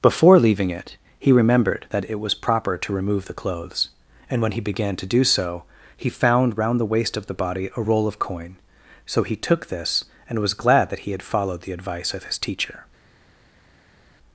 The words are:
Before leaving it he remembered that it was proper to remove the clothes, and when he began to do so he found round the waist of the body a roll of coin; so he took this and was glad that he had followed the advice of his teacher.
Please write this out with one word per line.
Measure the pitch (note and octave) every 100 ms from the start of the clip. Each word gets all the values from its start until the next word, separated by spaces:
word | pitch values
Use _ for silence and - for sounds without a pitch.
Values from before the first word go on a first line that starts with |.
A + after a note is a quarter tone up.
Before | A#2+ - E3+ F#3
leaving | A#2 G2 F#2+
it | F2 - - _ _
he | C#3
remembered | B2 A2+ B2 G#2+ - -
that | G#2 G2
it | G#2+
was | G#2+
proper | - - A2+ G2+
to | F2+ -
remove | G2 G2 G2+
the | -
clothes, | - G2+ F2 F2+ - - _ _ _ -
and | B2
when | A2
he | A2+
began | G#2 G2 G#2
to | F#2
do | F#2+ A#2+
so | B2+ - F2+ F2 - - -
he | _ C3
found | - B2 B2 B2+ G#2+
round | A2 A#2+
the | G#2+
waist | A2 A2 A2
of | G2
the |
body | F#2+ F#2 F#2 F#2+ -
a |
roll | G#2+ A2 G#2+
of | -
coin; | - F2 E2+ F#2 _ _ - - -
so | -
he | F#2+ G#2+
took | - E3 -
this | F2+ D#2+ - - _ -
and | A2+
was | G#2
glad | - A#2 C3+ F#2+
that | G2
he | -
had | F#2+
followed | - G#2+ G2 F2
the | F#2+
advice | F2 F#2+ F2 F2+
of | F#2
his | - -
teacher. | - F#2 - - - _ _ _ _ _ _ _ _ _ _ _ _ _ _